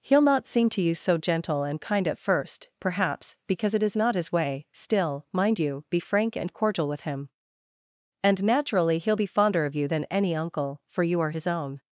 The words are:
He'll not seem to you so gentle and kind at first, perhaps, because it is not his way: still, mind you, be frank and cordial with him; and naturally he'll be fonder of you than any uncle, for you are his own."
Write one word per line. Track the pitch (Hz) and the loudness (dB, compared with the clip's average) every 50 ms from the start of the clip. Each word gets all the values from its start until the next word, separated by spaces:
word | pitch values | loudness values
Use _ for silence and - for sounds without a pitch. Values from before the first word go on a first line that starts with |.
He'll | _ - 269 294 | _ 4 4 6
not | 294 285 277 262 - | 6 4 2 2 -2
seem | - - 240 233 226 | 0 2 2 2 4
to | - 202 | 2 2
you | 175 165 170 | 0 0 0
so | - - - 175 | 0 0 0 0
gentle | 165 - - 165 165 160 - 151 143 143 | 2 2 0 0 0 0 -2 -2 -2 0
and | 143 147 156 | -2 -4 -6
kind | - - 208 202 185 | -4 -2 -2 0 0
at | 170 - | -2 -4
first, | _ - - 185 151 - - - - - _ _ _ | _ 0 0 0 0 0 -4 -10 -14 -16 _ _ _
perhaps, | - 190 175 185 196 156 - - - - - _ _ | -6 -4 -2 0 -2 -2 -2 -6 -10 -18 -18 _ _
because | - 185 - - 208 208 | -4 -4 -2 0 -2 0
it | 208 214 | 0 0
is | 208 - | 0 0
not | 214 214 240 220 | 0 0 0 0
his | 185 165 - | -2 -4 -2
way: | - 170 160 143 135 139 - _ | -2 0 0 0 -4 -6 -10 _
still, | _ - - - 220 202 180 156 139 143 - _ | _ -20 -4 -2 0 0 0 0 -4 -6 -8 _
mind | - 185 190 220 226 185 | -2 0 2 2 2 2
you, | 156 143 139 139 - _ | 0 -2 -2 -4 -6 _
be | - 175 | -2 -2
frank | - - - 202 220 226 - | -2 0 0 0 0 0 -2
and | - 165 180 | -4 -6 -6
cordial | _ - 220 214 208 - 151 | _ -2 -2 0 0 0 -2
with | 143 147 143 | -2 -4 -4
him; | - 156 143 139 143 - _ _ _ _ _ _ _ _ _ _ _ _ _ _ _ _ _ _ - | -6 -6 -6 -6 -8 -10 _ _ _ _ _ _ _ _ _ _ _ _ _ _ _ _ _ _ 2
and | 202 196 190 196 | 2 2 2 2
naturally | 214 233 285 - - 220 190 170 165 165 | 2 2 0 0 0 0 2 2 2 2
he'll | 165 160 220 | 0 0 0
be | 214 202 208 | 0 0 -2
fonder | 180 _ 208 202 214 190 170 151 | 0 _ 2 2 4 2 2 0
of | 143 143 | 0 0
you | 147 143 143 | -2 -2 0
than | 165 151 147 | 0 -2 -2
any | - - 196 202 180 165 | -2 -2 0 0 0 0
uncle, | 156 160 170 - 160 143 139 139 - _ | -2 -4 -4 -4 -4 -4 -4 -6 -10 _
for | _ _ - | _ _ -2
you | 175 170 175 170 | 0 2 2 0
are | 160 151 | 0 -2
his | 160 160 - | -2 -4 -2
own." | 180 170 170 147 139 139 139 _ _ _ | -2 -2 -2 -4 -6 -8 -10 _ _ _